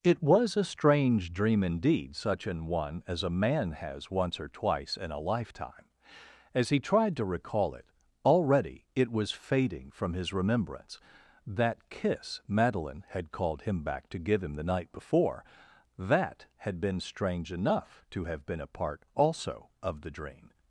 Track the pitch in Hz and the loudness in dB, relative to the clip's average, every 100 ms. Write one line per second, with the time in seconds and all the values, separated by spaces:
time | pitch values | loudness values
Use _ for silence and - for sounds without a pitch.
0 | 180 160 143 190 240 214 185 - 147 147 | 4 4 6 6 6 0 -2 4 6 6
1 | 131 113 87 85 110 107 92 85 127 135 | 6 4 0 0 4 4 2 2 2 2
2 | 67 71 110 92 107 82 80 85 73 85 | -2 -6 -4 -2 -4 -6 -2 -2 -2 -8
3 | - 87 95 87 110 151 95 76 80 69 | -8 -4 -2 0 2 0 -2 -6 -10 -10
4 | - 95 90 - 76 - 104 76 73 - | -4 -2 -2 -4 -10 -2 0 0 -4 -8
5 | 90 76 80 117 113 - 62 - _ _ | -6 -4 -2 -2 -4 -10 -12 -12 _ _
6 | - - - - _ - 120 143 - 208 | -20 -20 -20 -20 _ -2 2 0 4 2
7 | 220 139 101 85 - 110 87 62 - _ | 4 0 -2 -2 -2 0 0 -2 -18 _
8 | _ _ 135 170 147 139 82 67 _ - | _ _ 4 6 6 2 2 -10 _ 0
9 | 123 110 104 - - 135 131 76 65 - | 2 2 -2 -4 0 2 2 -2 -12 -6
10 | 95 87 87 95 95 120 92 64 - - | -4 -2 -2 0 2 2 0 -6 -14 -20
11 | - - - _ - 101 117 113 _ - | -20 -20 -20 _ -8 0 0 0 _ -4
12 | 208 - - - - 104 113 95 76 76 | -2 -2 -8 -14 -2 2 2 0 -6 -10
13 | - 95 85 - 87 78 - 90 76 67 | -10 -8 -8 -2 -2 -2 -2 -2 -2 -6
14 | _ 95 82 104 87 73 85 90 85 - | _ -8 -2 -2 -2 -4 -2 -2 -4 -16
15 | - 165 131 64 - - - - _ - | 0 2 2 -2 -14 -20 -20 -20 _ -10
16 | 95 160 127 - - _ 110 87 98 92 | 0 0 0 -8 -20 _ -8 -4 -2 -2
17 | - - 98 90 82 87 113 165 - - | -6 -4 -2 -2 -4 -2 0 -2 -4 -20
18 | _ - 82 78 - 85 71 - 80 73 | _ -8 -6 -6 -6 -8 -8 -6 -6 -6
19 | _ - 151 160 - 58 - _ 95 78 | _ 0 0 0 -8 -10 -16 _ -6 -6
20 | 78 73 73 69 - _ _ | -10 -10 -12 -12 -20 _ _